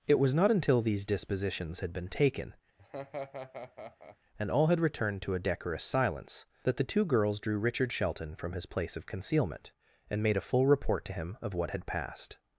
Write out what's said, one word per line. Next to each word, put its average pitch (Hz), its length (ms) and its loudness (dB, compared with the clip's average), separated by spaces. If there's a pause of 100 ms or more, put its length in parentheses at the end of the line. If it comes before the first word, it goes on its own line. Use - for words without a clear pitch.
It 147 100 6
was 131 160 4
not 180 180 4
until 147 320 4
these 104 220 0
dispositions 95 760 -2
had 87 100 -4
been 90 160 -6
taken, 85 480 0 (1800)
and - 140 -2
all 147 160 4
had 170 100 4
returned 110 440 0
to 95 120 -2
a 92 60 0
decorous 87 420 -2
silence, 101 640 -2 (160)
that 127 140 0
the 127 100 0
two 214 180 2
girls 107 360 2
drew 107 180 -2
Richard 120 340 0
Shelton 82 440 -2
from 87 160 -6
his 87 140 -6
place - 300 -4
of 80 120 -8
concealment, 95 640 -2 (380)
and 107 120 0
made 107 140 4
a 95 120 -2
full 131 200 4
report 123 380 4
to 95 80 -8
him 87 280 -6
of 98 120 -4
what 85 180 0
had - 160 -6
passed. - 500 -8 (200)